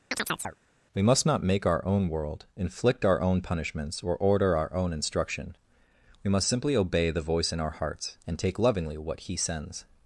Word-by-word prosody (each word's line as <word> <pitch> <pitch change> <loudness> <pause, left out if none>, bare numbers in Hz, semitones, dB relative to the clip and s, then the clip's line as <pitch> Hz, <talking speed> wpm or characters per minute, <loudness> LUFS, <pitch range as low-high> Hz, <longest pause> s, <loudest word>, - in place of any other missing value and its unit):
We 95 - -1
must 130 +4 +6
not - - +3
make 95 0 +2
our 85 0 +2
own 95 -1 +2
world, 80 -1 -5
inflict 125 -2 0
our 90 -2 +4
own 90 0 +2
punishments, 80 -2 -5
or 85 -1 -2
order 100 -3 +4
our 80 - -2
own 90 -1 -1
instruction; 75 -2 -3 0.7
we 100 - 0
must 95 -1 +3
simply 125 +3 +2
obey 85 -3 +2
the 85 - -2
voice 80 +1 +1
in 80 - -4
our 80 -1 -2
hearts, 75 - -6
and - - -6
take 95 -1 -1
lovingly 90 -10 +1
what 75 +1 -7
he 95 - -8
sends." 80 -4 -3
90 Hz, 185 wpm, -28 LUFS, 80-100 Hz, 0.7 s, must